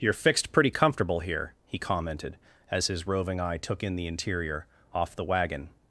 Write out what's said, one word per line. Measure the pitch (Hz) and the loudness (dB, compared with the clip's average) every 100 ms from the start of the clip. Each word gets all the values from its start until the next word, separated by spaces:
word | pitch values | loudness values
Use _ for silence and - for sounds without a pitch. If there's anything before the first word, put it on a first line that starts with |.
"You're | 107 | 2
fixed | 101 165 147 - | 4 4 4 4
pretty | - 139 | 4 4
comfortable | - 156 139 90 85 | 4 4 4 0 0
here," | 87 78 76 _ _ | -2 -4 -4 _ _
he | - | -8
commented, | - 90 82 78 - - - - _ | -2 -2 -2 -6 -8 -12 -20 -20 _
as | 92 - | -2 0
his | 90 | -2
roving | 85 95 92 92 | -2 -2 0 -2
eye | 87 82 | -2 -4
took | - 104 | -4 -4
in | 104 | -2
the | 90 85 | -2 -4
interior | 82 - 90 78 76 - _ _ | -4 -2 -2 -2 -6 -8 _ _
off | 87 85 | -2 -2
the | - | -2
wagon. | 87 92 85 73 76 - _ | 0 2 2 -4 -10 -18 _